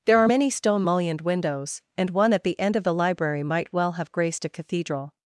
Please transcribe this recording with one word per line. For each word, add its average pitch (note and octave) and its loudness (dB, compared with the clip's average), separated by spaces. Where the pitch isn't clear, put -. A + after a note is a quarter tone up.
There A3+ 6
are A3+ 6
many B3+ 4
stone G#3 0
mullioned F3 0
windows, D#3+ -4
and - -2
one G3+ 2
at F#3+ 0
the F3 -2
end G3 0
of A3 0
the F3 0
library E3+ -2
might D#3+ -4
well F3 0
have E3+ -8
graced E3+ -2
a D#3+ -4
cathedral. D#3 -6